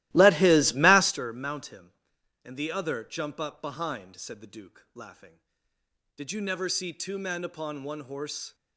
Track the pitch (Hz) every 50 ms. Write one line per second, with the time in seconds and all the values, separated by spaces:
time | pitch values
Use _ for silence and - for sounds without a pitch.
0 | _ _ - 160 185 208 180 151 190 180 165 151 143 - 113 135 156 180 196 196
1 | 175 - - 151 127 117 113 123 135 143 147 143 - - 110 95 90 90 _ _
2 | _ _ _ _ _ _ _ _ _ 123 131 127 147 156 165 196 180 156 135 117
3 | 107 - - 165 156 147 - - 156 147 - _ - 143 131 147 170 160 135 107
4 | 92 92 95 - - - 120 104 107 104 107 110 98 87 _ _ _ _ _ 120
5 | 113 101 92 _ - 87 82 85 _ _ _ _ _ _ _ _ _ _ _ _
6 | _ _ _ - 143 135 175 214 202 196 190 170 185 175 - - 185 175 156 _
7 | - 185 196 196 196 185 175 175 175 170 - 156 156 151 147 143 135 143 151 151
8 | 139 120 139 139 151 147 - - - - _ _ _ _ _